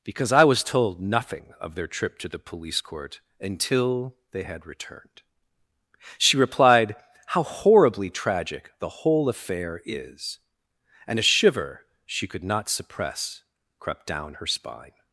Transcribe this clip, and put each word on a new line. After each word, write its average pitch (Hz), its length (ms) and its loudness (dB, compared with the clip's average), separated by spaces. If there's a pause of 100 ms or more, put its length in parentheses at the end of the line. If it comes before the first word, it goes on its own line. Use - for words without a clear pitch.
"Because 113 280 -4
I 139 120 8
was 135 200 6
told 107 360 0
nothing 101 600 -4
of 80 160 -10
their 85 120 -6
trip - 320 -6
to - 100 -8
the 82 100 -10
police 82 420 -8
court 73 400 -14 (180)
until 123 760 -2 (160)
they 95 120 -6
had 82 220 -12
returned," - 580 -18 (920)
she - 200 2
replied. 120 580 6 (320)
"How 175 160 0
horribly 139 680 4
tragic 85 680 -4
the 80 100 -6
whole 156 400 0
affair 87 560 -8
is!" 67 540 -12 (680)
And 113 140 -4
a 113 40 -2
shiver 98 600 2 (200)
she - 220 -8
could 90 160 -10
not 107 260 -4
suppress - 760 -8 (360)
crept - 280 -10
down 76 280 -8
her - 120 -12
spine. 60 460 -10 (200)